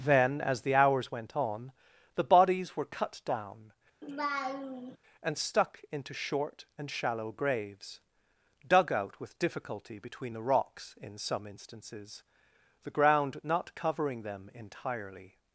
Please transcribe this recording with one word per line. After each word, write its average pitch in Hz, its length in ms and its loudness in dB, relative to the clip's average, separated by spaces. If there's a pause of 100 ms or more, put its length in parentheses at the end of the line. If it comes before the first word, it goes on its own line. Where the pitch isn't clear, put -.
Then, 139 380 6
as 131 200 -2
the 135 120 0
hours 135 400 4
went 113 240 -10
on, 120 380 -4 (420)
the 180 80 0
bodies 185 540 6
were 151 80 -2
cut - 400 -6
down, 110 480 -6 (1500)
and 151 160 -4
stuck - 440 -2 (100)
into 143 240 -10
short - 500 -4 (140)
and 147 100 -8
shallow 113 420 -4
graves, 107 680 -4 (680)
dug 185 240 6
out 101 300 -2
with - 160 -12
difficulty 110 600 -6
between 120 360 -10
the 113 100 -8
rocks - 580 0
in 107 160 -12
some 104 300 -6
instances, 104 760 -16 (600)
the 143 60 -8
ground 147 520 4
not 165 320 -2
covering 147 480 -2
them 98 320 -10
entirely. 101 840 -12 (160)